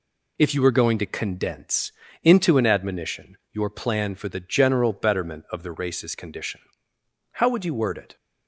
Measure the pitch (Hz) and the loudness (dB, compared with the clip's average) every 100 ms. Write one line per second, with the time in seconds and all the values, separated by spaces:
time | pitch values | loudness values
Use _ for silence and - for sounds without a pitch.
0 | _ _ _ - 151 143 131 123 117 113 | _ _ _ 0 0 4 4 4 2 2
1 | 101 - 104 92 95 78 - - - _ | -2 -4 -6 -4 -6 -6 -6 -6 -6 _
2 | - - 160 185 - 139 120 101 95 92 | -20 0 6 6 6 4 4 2 0 -6
3 | 82 - - 92 _ 107 104 - 120 107 | -6 -10 -14 -20 _ -6 -4 -4 -2 -2
4 | 104 95 101 95 90 - 135 127 120 101 | -2 -4 -8 -8 -6 2 2 4 0 0
5 | 110 95 82 78 - 87 87 82 90 - | 0 0 -4 -10 -10 -10 -8 -6 -6 -8
6 | 82 - 85 78 - - _ _ _ _ | -12 -12 -12 -10 -12 -12 _ _ _ _
7 | _ _ _ - 254 240 180 123 107 85 | _ _ _ -2 -2 0 -4 -2 -2 -4
8 | - - _ _ | -12 -20 _ _